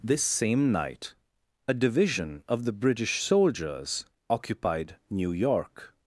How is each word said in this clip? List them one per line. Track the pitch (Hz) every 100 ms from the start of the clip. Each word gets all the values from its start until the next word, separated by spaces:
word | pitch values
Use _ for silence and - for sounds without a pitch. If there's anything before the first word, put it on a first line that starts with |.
This | 113 147
same | - - 110 123 143
night | 92 69 62 - _ _ _ _ _ -
a |
division | 123 123 123 196 120 78 73 -
of | 120
the | 120
British | 104 127 117 110 -
soldiers | - 202 190 113 78 67 69 - - _ _
occupied | 117 - 110 92 82 80 - _
New | 98 90
York. | 87 127 110 - - - _